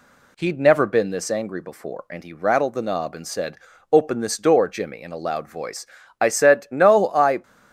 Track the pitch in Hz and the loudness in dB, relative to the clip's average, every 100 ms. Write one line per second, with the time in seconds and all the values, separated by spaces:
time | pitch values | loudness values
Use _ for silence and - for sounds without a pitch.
0 | _ _ _ _ 175 139 143 151 117 117 | _ _ _ _ -6 2 2 4 2 0
1 | 98 95 - 110 110 92 82 76 78 - | 0 -6 -6 -6 -6 -10 -14 -14 -12 -12
2 | - 85 87 78 95 127 139 120 110 90 | -14 -16 -16 -4 0 0 0 -4 -6 -6
3 | 80 80 85 - 80 - - _ _ 156 | -6 -12 -10 -8 -8 -10 -20 _ _ 2
4 | 151 120 110 - 156 151 92 - 87 58 | 2 -6 -4 -2 2 2 2 -4 -10 -12
5 | 82 82 82 78 - 82 65 52 - - | -14 -8 -6 -6 -8 -12 -12 -12 -20 -20
6 | _ _ 117 - 143 143 - 135 190 214 | _ _ -2 4 4 4 2 2 6 6
7 | 180 151 143 131 _ _ _ | 2 2 0 0 _ _ _